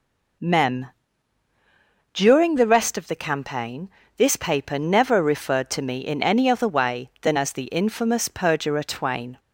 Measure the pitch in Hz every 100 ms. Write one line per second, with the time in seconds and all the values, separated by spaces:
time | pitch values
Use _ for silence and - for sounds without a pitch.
0 | _ _ _ _ 170 170 131 127 127 _
1 | _ _ _ _ _ _ _ _ _ _
2 | _ - 202 285 339 294 226 226 220 -
3 | - 160 143 139 135 135 117 127 190 _
4 | _ - 262 - - 147 - 143 160 202
5 | 262 214 151 147 - 131 131 - 135 127
6 | 135 147 165 220 262 240 226 147 123 123
7 | 127 _ 160 147 139 - 127 165 214 -
8 | 233 233 - - 175 156 156 147 147 -
9 | 139 127 123 127 _